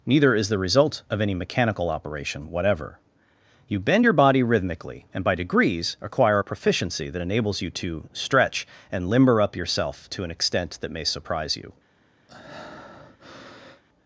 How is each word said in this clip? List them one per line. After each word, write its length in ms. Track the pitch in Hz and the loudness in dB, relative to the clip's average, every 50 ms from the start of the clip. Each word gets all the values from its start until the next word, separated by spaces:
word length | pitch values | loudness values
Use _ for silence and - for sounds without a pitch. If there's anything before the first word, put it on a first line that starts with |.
| _ | _
Neither 280 | 120 123 151 143 135 117 | 2 4 6 6 6 4
is 160 | 107 107 98 | 2 2 0
the 80 | 110 | 0
result 460 | 95 95 90 101 131 151 151 - - _ _ | 0 0 2 4 4 4 2 0 -8 _ _
of 120 | 113 101 | -4 -2
any 140 | 107 101 95 | -2 -2 -2
mechanical 540 | 87 85 - - 127 123 110 101 - 87 85 | -4 -6 -4 -2 0 0 0 0 -2 -2 -2
operation 600 | 78 78 - 73 76 73 71 - - 76 76 76 | -4 -4 -6 -8 -10 -8 -8 -8 -8 -10 -12 -8
whatever. 500 | 85 87 90 101 101 80 65 50 50 _ _ _ _ _ _ _ _ _ _ _ _ _ _ | -6 0 0 0 0 0 -4 -14 -14 _ _ _ _ _ _ _ _ _ _ _ _ _ _
You 120 | _ 104 98 | _ -4 -2
bend 260 | 95 - 175 220 | 0 2 2 4
your 100 | 254 240 | 4 4
body 300 | 185 147 139 139 131 135 | 6 6 6 6 6 4
rhythmically, 640 | 123 117 120 107 92 90 82 - - 67 60 - - _ | 4 4 2 2 2 -2 -6 -8 -10 -14 -14 -14 -18 _
and 120 | - - 90 | -10 -2 0
by 100 | 104 92 | 0 0
degrees 640 | 82 90 87 - 233 240 139 92 85 85 - - _ | 0 -2 0 0 2 2 2 0 -2 -6 -8 -8 _
acquire 380 | - 101 - - 123 107 104 | -12 -6 0 2 4 4 4
a 60 | 101 | 2
proficiency 680 | 98 - - - - 214 190 - 104 85 - - 76 71 | 0 -2 -8 -2 -2 -2 0 0 -4 -6 -6 -6 -8 -6
that 140 | 80 90 | -6 -6
enables 400 | 87 87 101 117 110 104 95 - | -4 -2 -2 0 0 -2 -4 -4
you 80 | - - | -6 -8
to 380 | - - - 90 82 78 - - | -6 -6 -6 -6 -8 -8 -10 -14
"stretch" 540 | _ - - - - 131 113 - - - - _ - - - _ | _ -10 -4 2 4 4 4 4 0 -8 -10 _ -18 -20 -12 _
and 180 | - 95 90 87 | -6 -4 -2 2
"limber 320 | 110 131 135 127 120 110 | 4 6 6 6 6 4
up" 140 | 104 98 - | 2 0 0
yourself 560 | 90 87 82 - - 85 73 71 - - - | -6 -6 -4 -2 -2 -4 -4 -6 -10 -16 -12
to 140 | - - 92 | -10 -8 -8
an 80 | 85 | -8
extent 460 | 82 - - - - 95 90 80 - - | -6 -4 -4 -2 -2 -2 -4 -4 -8 -10
that 100 | - 80 | -10 -10
may 140 | 78 78 76 | -8 -6 -6
surprise 520 | - - 73 76 - 87 78 78 71 - | -6 -6 -6 -6 -6 -6 -6 -4 -6 -6
you. 180 | - - - _ _ _ _ _ _ _ _ _ _ _ _ - - - - - - - - - - - - - - - - - _ - - - - - - - - - - - _ _ _ _ _ _ | -8 -8 -16 _ _ _ _ _ _ _ _ _ _ _ _ -20 -20 -20 -18 -18 -18 -18 -18 -18 -20 -20 -20 -20 -20 -20 -20 -20 _ -20 -20 -20 -20 -20 -20 -20 -20 -20 -20 -20 _ _ _ _ _ _